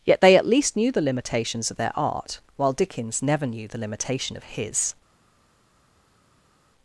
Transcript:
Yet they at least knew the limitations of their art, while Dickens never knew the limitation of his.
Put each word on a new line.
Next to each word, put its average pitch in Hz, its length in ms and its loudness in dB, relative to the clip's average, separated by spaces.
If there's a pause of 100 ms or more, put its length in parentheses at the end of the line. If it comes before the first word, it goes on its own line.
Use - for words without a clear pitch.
Yet - 180 4
they 185 160 10
at - 100 4
least 254 300 2
knew 240 160 0
the 202 80 0
limitations 120 680 -2
of 95 80 -12
their 117 200 -4
art, - 440 -4 (180)
while 139 160 0
Dickens 123 500 -4
never 147 220 0
knew 113 220 -8
the 113 100 -12
limitation 113 580 -6
of - 80 -14
his. - 520 -6 (1900)